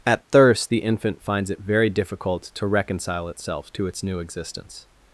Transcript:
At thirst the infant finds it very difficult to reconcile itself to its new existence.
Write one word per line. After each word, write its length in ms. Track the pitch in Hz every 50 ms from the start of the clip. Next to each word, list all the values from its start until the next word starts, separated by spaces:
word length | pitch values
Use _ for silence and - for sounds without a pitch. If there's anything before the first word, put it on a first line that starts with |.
| _
At 200 | 120 117 - _ _
thirst 400 | - 139 135 127 110 - - -
the 80 | 117
infant 440 | 110 - 110 113 101 - 110 92 -
finds 280 | - - 101 101 98 95
it 100 | 95 -
very 300 | 101 98 104 110 113 110
difficult 540 | 95 104 95 - 98 - - 95 90 85 - - _
to 120 | - 107
reconcile 640 | 101 101 101 95 - 98 90 - - 87 87 85
itself 440 | 85 85 - - - 82 73 - - -
to 120 | - 101
its 160 | 90 87 -
new 180 | - 98 92 87
existence. 680 | 85 85 - 87 80 - - - - - - - - _ _ _ _ _